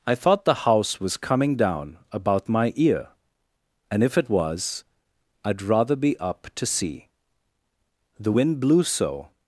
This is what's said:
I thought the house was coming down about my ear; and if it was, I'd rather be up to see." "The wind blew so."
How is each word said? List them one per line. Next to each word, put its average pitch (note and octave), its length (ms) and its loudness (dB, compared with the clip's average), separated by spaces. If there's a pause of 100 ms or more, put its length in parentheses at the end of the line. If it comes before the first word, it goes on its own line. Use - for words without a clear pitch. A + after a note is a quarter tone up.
I A#2+ 80 2
thought G3 300 2
the - 200 0
house A2 340 2
was F#2+ 180 -4
coming C3+ 380 0
down E2 420 -2 (140)
about G2 380 -2
my A2+ 260 0
ear; C3 340 0 (800)
and G#2+ 140 2
if C3 140 2
it B2+ 120 0
was, F2 540 -2 (600)
I'd G2+ 180 -4
rather A2 340 2
be C#3 240 -2
up - 360 -8
to - 100 -6
see." - 440 -6 (1080)
"The G#2+ 120 0
wind C3+ 320 2
blew D3+ 220 4
so." C#2+ 460 -4 (180)